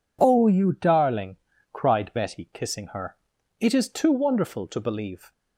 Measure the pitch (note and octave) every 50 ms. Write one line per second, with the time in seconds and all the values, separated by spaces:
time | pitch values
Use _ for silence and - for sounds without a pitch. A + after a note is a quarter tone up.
0 | _ _ _ - - B3+ B3 A#3 A#3 A3 F#3+ F#3 G3 F#3 - _ - E3+ E3 D#3+
1 | D3 C3+ A#2+ G#2+ G2 F#2+ F#2 _ _ _ _ _ _ _ - - - B2+ A2+ G#2+
2 | G#2 - _ A#2 G#2 F#2+ - - E2+ _ _ - - - - - G2+ - - G2
3 | F#2 - _ _ _ _ _ _ _ _ _ _ A3 A#3 - C4+ A#3 - _ -
4 | - D#4+ C#4+ B3 C#4+ C#4 C4 A3+ E3 - - A2 F#2+ - - A#2+ G#2+ A#2 G#2+ G#2+
5 | G#2+ G2 F#2 - - - _ _ _ _ _